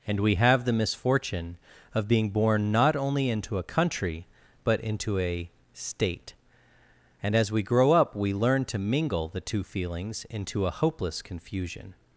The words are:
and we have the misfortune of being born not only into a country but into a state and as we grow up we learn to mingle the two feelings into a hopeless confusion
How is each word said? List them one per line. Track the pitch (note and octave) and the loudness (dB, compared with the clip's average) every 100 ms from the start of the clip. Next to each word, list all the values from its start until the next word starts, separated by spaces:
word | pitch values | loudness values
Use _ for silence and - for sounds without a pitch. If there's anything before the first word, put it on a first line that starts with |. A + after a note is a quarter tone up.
| - | -2
and | G2+ | 2
we | G#2+ | 2
have | F#2+ A#2+ C3 | 4 4 4
the | B2 | 2
misfortune | A2+ G#2+ - B2+ C3+ - F#2 E2+ E2+ - - - | 0 0 -2 0 0 0 -6 -6 -12 -18 -20 -6
of | A2+ G#2 | -4 2
being | A2+ A2 | 2 2
born | G#2 A2 G#2+ G#2 | 2 2 2 2
not | G#2+ C#3 D#3 | 4 2 2
only | C#3 C#3 C3 | -2 0 0
into | A2 - G2 | -2 -2 -4
a | |
country | - - E3+ - F#2 E2 - _ _ _ | -2 0 0 0 -4 -4 -12 _ _ _
but | - A2+ | -2 0
into | A2 G#2+ - F#2+ | -2 -4 -2 0
a | F2+ F2 E2+ _ _ | 0 -2 -6 _ _
state | - - - G2+ E2+ - - _ _ _ _ _ _ _ _ | -14 -12 -2 -2 -2 -14 -20 _ _ _ _ _ _ _ _
and | G2+ A2 | 0 2
as | G#2 | 2
we | G#2+ | 0
grow | G2 A#2+ C3 | 2 4 6
up | E3 D3 G#2 | 4 2 0
we | G2+ | 0
learn | G2 A#2 C3+ B2+ | 2 2 2 0
to | G2+ | -2
mingle | G2+ C#3 D#3 F#2 D#2+ | 0 0 0 -2 -4
the | F#2 | -6
two | - G#2+ | -4 -4
feelings | F#2 G2+ F2 E2+ G2+ A2 - | -4 -4 -4 -4 -6 -10 -10
into | A2 G2 G#2 F#2 | -8 -4 -2 -2
a | |
hopeless | - D#3+ - F2 - | 0 -2 0 -6 -6
confusion | - F2+ - F#2+ F2+ - G2 F#2 _ | -10 -12 -6 -6 -6 -8 -16 -20 _